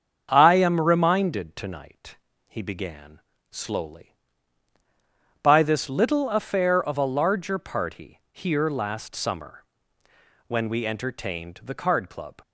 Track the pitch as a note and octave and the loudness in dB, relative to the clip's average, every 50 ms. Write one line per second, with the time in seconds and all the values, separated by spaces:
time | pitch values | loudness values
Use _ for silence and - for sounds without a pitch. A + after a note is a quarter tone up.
0 | _ _ _ _ _ - C3+ C#3 D3+ E3 F3+ F#3 F#3 F3 F3 E3+ D#3 E3 E3+ E3+ | _ _ _ _ _ 4 6 8 8 8 8 6 4 4 2 2 4 4 4 4
1 | E3+ E3 F3+ G3 G3 F3+ B2+ G#2 E2+ D#2 _ - - F#2+ F2+ D2+ C#2+ - - _ | 4 4 4 2 2 0 -2 -4 -6 -8 _ -10 -8 -8 -8 -10 -12 -16 -20 _
2 | - - - _ _ _ _ _ _ _ _ A#2 G2 F#2 G2 F2 G2 F2 D#2 D2 | -20 -20 -20 _ _ _ _ _ _ _ _ -8 -6 -6 -6 -6 -6 -8 -8 -14
3 | D2 D2 D2+ D#2 _ _ _ _ _ _ - - - - G#2 F#2+ E2 D#2 D2+ E2+ | -18 -20 -20 -20 _ _ _ _ _ _ -14 -12 -8 -4 -4 -4 -4 -6 -12 -20
4 | - _ _ _ _ _ _ _ _ _ _ _ _ _ _ _ _ _ _ _ | -20 _ _ _ _ _ _ _ _ _ _ _ _ _ _ _ _ _ _ _
5 | _ _ _ _ _ _ _ _ - D3 D3 D#3 D#3+ D3 D#3 D3 - - C3+ D3+ | _ _ _ _ _ _ _ _ 6 6 6 6 6 2 0 -2 -2 -6 -2 -2
6 | A3 A#3 D4+ D4 C#4+ A#3 G3+ G#3+ - - - F#3+ F3+ F3+ F3+ F3+ - - C#3 C#3 | 0 0 0 -2 -2 -2 -2 -4 -4 -2 -2 0 0 2 0 0 0 -2 -2 -2
7 | C#3 C3+ B2+ C#3+ D#3 F#3 G#3 G3+ E3+ - G3 F#3 _ - - A2 F2+ E2 - - | -2 -2 0 0 0 0 0 -2 -4 -6 -8 -8 _ -6 -4 -4 -4 -4 -8 -14
8 | D2+ - - _ _ _ _ - - F#3 D#3 C#3+ D3+ D#3+ D3 B2+ G#2+ G#2 G#2+ A2 | -20 -20 -20 _ _ _ _ -6 -4 -2 0 0 0 0 -2 -2 -4 -4 -6 -8
9 | - - - - - - G2 E2 D2+ C#2 - - _ _ _ _ _ _ _ _ | -10 -14 -12 -6 -4 -4 -4 -4 -8 -16 -18 -20 _ _ _ _ _ _ _ _
10 | _ _ _ _ _ _ _ _ _ _ A#2 A#2 A2+ G#2+ A2+ A#2 A#2 G#2+ G#2+ G#2 | _ _ _ _ _ _ _ _ _ _ -2 0 0 0 -2 -2 -2 -4 -4 -4
11 | - B2+ B2 - - G2+ F2 E2+ E2+ F2 F2 - A#2 A#2+ C3+ - - F#3 E3+ B2 | -6 -8 -8 -6 -6 -6 -6 -6 -8 -12 -16 -16 -12 -12 -12 -4 -2 0 0 0
12 | F#2+ - - - D#2 C#2+ - - - _ | -2 -6 -12 -12 -12 -14 -16 -20 -20 _